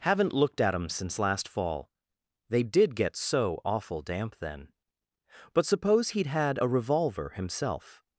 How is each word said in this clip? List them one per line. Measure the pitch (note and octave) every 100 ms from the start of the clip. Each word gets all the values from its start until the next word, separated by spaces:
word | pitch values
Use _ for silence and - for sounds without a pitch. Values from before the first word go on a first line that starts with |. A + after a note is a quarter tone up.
Haven't | E3+ G3 F#3+
looked | C3+ C#3+ -
at | G#2+
'em | F2+ E2+
since | - F#2 -
last | G2+ G2 -
fall. | - F2 D2+ - _ _ _ _ _ _
They | A#2
did | A#2+ E3 G#3
get | A#2 F#2
so | - - C#3 G#2 D#2+
awful | - G#2+ - E2
damp | D2 F2+ A2 -
then." | D#2+ D2 C#2+ _ _ _ _ _ _ - -
"But | -
suppose | E3 F#3+ G3+ G#3+ A#3
he'd | G#3 D3+
had | D#3 D3 C3+
a | B2
revolver | B2+ A#2 D3+ D#3+ F#2+ C#2+
himself?" | - F#2 - C3+ D#2+ - - _